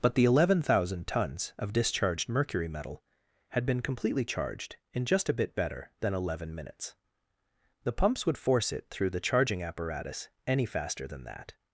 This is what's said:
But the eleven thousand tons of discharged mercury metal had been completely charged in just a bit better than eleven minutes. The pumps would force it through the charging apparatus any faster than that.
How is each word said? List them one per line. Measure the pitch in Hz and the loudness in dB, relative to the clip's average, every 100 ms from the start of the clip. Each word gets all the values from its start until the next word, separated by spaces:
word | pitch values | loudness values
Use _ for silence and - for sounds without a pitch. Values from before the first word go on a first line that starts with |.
But | - | 4
the | - | 6
eleven | 120 131 175 185 | 6 6 6 4
thousand | 151 110 90 90 | 4 2 2 -4
tons | 90 117 85 73 - - | -2 -2 -2 -4 -8 -6
of | 104 | -2
discharged | 113 113 - 95 85 - | 0 0 0 0 0 0
mercury | 120 143 92 82 | 0 0 -2 -2
metal | 76 67 73 _ _ _ _ _ | -4 -8 -10 _ _ _ _ _
had | 120 | -2
been | 123 127 | 0 0
completely | - 127 220 131 | -2 -2 0 0
charged | 120 - 67 - - - _ | -2 -2 -4 -6 -12 -14 _
in | 127 | -4
just | 123 190 - | 0 0 2
a | |
bit | 120 104 | 0 0
better | - 80 65 - _ | 0 -2 -4 -12 _
than | 104 | -2
eleven | 92 92 82 80 | 0 -2 -4 -6
minutes. | 80 73 - - _ _ _ _ _ _ _ _ _ | -8 -10 -10 -14 _ _ _ _ _ _ _ _ _
The | - | -4
pumps | - 202 254 | 2 2 4
would | - 143 | -2 0
force | - 127 - | 2 2 2
it | - _ | -6 _
through | - 95 | -2 0
the | 87 | 0
charging | - 123 127 92 | 0 2 2 0
apparatus | 85 - 82 76 - - - _ - | -4 -4 -4 -4 -8 -10 -12 _ -2
any | 135 120 | 0 0
faster | 80 73 - 67 | -2 -4 -6 -8
than | 71 | -8
that. | 58 50 - _ _ | -10 -14 -16 _ _